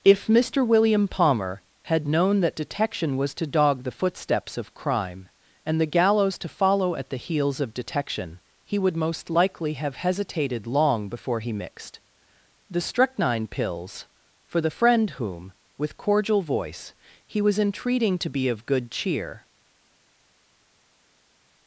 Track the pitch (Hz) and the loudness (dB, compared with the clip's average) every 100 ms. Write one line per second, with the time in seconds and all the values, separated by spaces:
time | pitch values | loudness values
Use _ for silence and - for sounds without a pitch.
0 | 196 196 - 226 247 285 240 220 220 214 | 8 6 6 4 4 0 4 4 4 4
1 | 202 - 165 120 95 95 _ _ - 165 | 0 2 4 4 0 -6 _ _ -2 0
2 | 147 160 190 202 175 - 147 - 220 - | 2 2 2 2 0 -2 -8 -2 -2 0
3 | 156 131 139 - 156 151 147 135 127 - | -2 0 -2 -4 -2 2 2 2 -6 -2
4 | 180 - - 110 - - 113 - 147 120 | -4 -4 -2 -2 0 -10 -10 -6 -2 -2
5 | 92 92 92 _ _ _ - 160 156 170 | -2 -8 -16 _ _ _ -4 0 2 4
6 | 185 214 196 - - - 190 202 180 170 | 4 4 2 -2 -10 0 2 2 0 -2
7 | - 127 - 156 143 135 127 117 117 143 | -6 -8 -2 0 0 0 -4 -4 -4 -4
8 | - - 90 85 _ _ _ 202 190 160 | -4 -8 -8 -10 _ _ _ 0 0 0
9 | 160 160 - 165 190 - 156 135 147 131 | -2 -4 -2 2 2 0 -6 -2 -6 -2
10 | 180 185 202 170 139 120 110 139 151 113 | -2 -2 -4 -4 -2 -2 -2 2 2 2
11 | 101 113 - 117 113 107 90 - - - | -2 -6 -4 -2 -2 -4 -6 -12 -18 -20
12 | _ _ _ _ _ _ _ 175 - - | _ _ _ _ _ _ _ -6 -4 0
13 | 247 - 151 117 110 - 107 85 92 - | 0 2 0 0 -2 -2 -2 -4 -8 -14
14 | - _ _ _ _ 170 156 - 233 233 | -18 _ _ _ _ -2 -2 2 4 4
15 | 214 139 110 87 92 - _ - 147 - | 0 -2 -6 -6 -12 -18 _ -8 -8 -4
16 | - 208 208 208 160 120 80 - - _ | 0 0 2 -2 0 -2 -2 -10 -16 _
17 | - - _ 214 208 196 208 - 247 247 | -20 -20 _ 0 0 2 -2 -2 -4 0
18 | 220 180 156 135 131 110 - 135 120 - | 0 0 -2 -2 0 -2 0 -2 -2 -6
19 | 202 139 82 107 _ _ _ _ _ _ | -4 -4 -4 -12 _ _ _ _ _ _
20 | _ _ _ _ _ _ _ _ _ _ | _ _ _ _ _ _ _ _ _ _
21 | _ _ _ _ _ _ | _ _ _ _ _ _